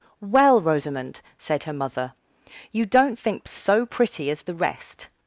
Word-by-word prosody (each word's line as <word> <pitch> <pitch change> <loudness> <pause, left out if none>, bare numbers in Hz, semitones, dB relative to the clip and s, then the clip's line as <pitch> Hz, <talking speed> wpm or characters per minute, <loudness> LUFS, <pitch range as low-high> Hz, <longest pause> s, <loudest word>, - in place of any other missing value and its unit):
'Well, 255 +4 +6
Rosamond,' 145 -5 -2 0.2
said 150 -1 -3
her 155 - -6
mother, 135 -2 -5 0.6
'you 225 +1 -1
don't 255 +2 +3
think 220 -4 -4
so 210 +4 +2
pretty 210 -12 -1
as 150 - -4
the 180 - -7
rest?' 180 +1 -4
180 Hz, 150 wpm, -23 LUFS, 145-230 Hz, 0.6 s, Well